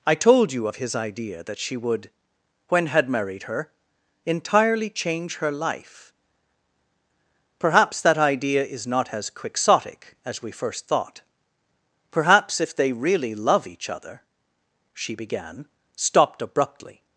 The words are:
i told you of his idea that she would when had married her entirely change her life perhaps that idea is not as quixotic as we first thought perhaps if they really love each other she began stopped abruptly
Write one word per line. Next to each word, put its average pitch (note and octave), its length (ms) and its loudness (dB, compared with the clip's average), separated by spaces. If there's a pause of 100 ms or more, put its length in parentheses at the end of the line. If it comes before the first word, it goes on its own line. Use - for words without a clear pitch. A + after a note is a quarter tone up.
i D#3 100 2
told A3+ 360 6
you A#2 160 -4
of G#2 100 -4
his B2 200 -6
idea G#2+ 480 -6
that G#2 140 -8
she - 180 -8
would A2+ 340 -4 (580)
when F3 180 2
had C#3 240 2
married G2 340 -4
her C3+ 280 -8 (540)
entirely G#3+ 640 2
change E3+ 480 -6
her D3+ 140 -2
life - 640 -8 (1400)
perhaps F#3 440 4
that D#3+ 160 4
idea C#3 460 2
is A2+ 240 -8
not B2 260 -2
as G#2+ 160 -6
quixotic - 920 0
as A#2+ 180 -8
we A2 100 -10
first - 360 -8
thought - 340 -2 (920)
perhaps F3 480 4
if D#3+ 160 -4
they C3+ 160 0
really B2 440 -2
love B2 320 0
each - 220 -12
other - 340 -12 (720)
she - 220 -8
began G#2+ 540 -10 (280)
stopped - 460 4
abruptly - 600 -4 (120)